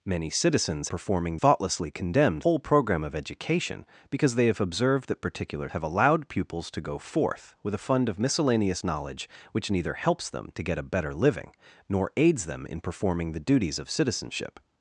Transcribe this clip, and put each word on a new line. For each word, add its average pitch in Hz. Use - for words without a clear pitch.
Many 82
citizens 98
performing 85
thoughtlessly 92
condemned 135
whole 170
program 120
of 156
education -
because 135
they 120
have 113
observed 123
that -
particular 76
have 80
allowed 127
pupils 85
to -
go 76
forth -
with 104
a -
fund 127
of 92
miscellaneous 113
knowledge 71
which 110
neither 85
helps -
them 60
to 92
get 78
a 69
better 78
living, 98
nor 95
aids 147
them 67
in 82
performing 85
the 80
duties 92
of 71
citizenship. -